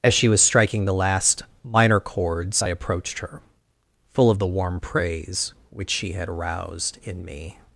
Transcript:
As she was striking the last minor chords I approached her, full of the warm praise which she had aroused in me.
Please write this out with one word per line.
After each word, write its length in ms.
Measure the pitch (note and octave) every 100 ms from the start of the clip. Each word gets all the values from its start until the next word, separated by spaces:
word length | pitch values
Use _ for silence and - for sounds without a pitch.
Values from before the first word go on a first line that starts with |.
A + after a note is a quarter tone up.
As 100 | B2
she 120 | - A#2
was 140 | G#2+
striking 440 | - B2 G#2+ A2
the 80 | G2
last 500 | F#2+ F#2+ F#2+ - - - _
minor 360 | B2 A2+ A2+ G#2
chords 640 | - - F2 E2 F2 -
I 80 | F2+
approached 540 | F2 - F2+ - -
her, 200 | - - _ _ _ _ _ _ _
full 180 | - A#2+
of 80 | G2
the 80 | F#2+
warm 320 | F#2+ F2+ F2+
praise 760 | - E3+ F2 E2 E2+ F#2 - _ _
which 200 | - G2
she 220 | - G#2
had 160 | F#2 F2
aroused 720 | E2+ E2+ E2+ F2 E2+ - -
in 220 | - F2+
me. 340 | F2 D2 D#2+ - _